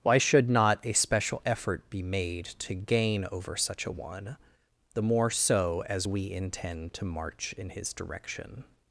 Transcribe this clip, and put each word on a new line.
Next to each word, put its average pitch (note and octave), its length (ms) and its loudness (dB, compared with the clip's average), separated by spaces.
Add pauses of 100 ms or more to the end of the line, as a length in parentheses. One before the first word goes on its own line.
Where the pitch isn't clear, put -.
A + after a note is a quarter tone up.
Why A#2+ 140 8
should C3 320 6
not A2 340 6
a A2 100 -4
special - 520 2
effort - 440 -2
be G2 120 -6
made F2+ 440 -4 (140)
to - 140 -8
gain G#2+ 580 0
over F#2 240 -8
such - 300 -2
a - 60 -6
one, F#2+ 480 -10 (580)
the A2 80 0
more A#2 260 4
so F2+ 580 2
as G2 200 -2
we G2 260 -2
intend F2+ 640 -6
to - 100 -6
march D#2+ 520 -6
in G2 140 -10
his - 220 -8
direction? - 720 -10 (260)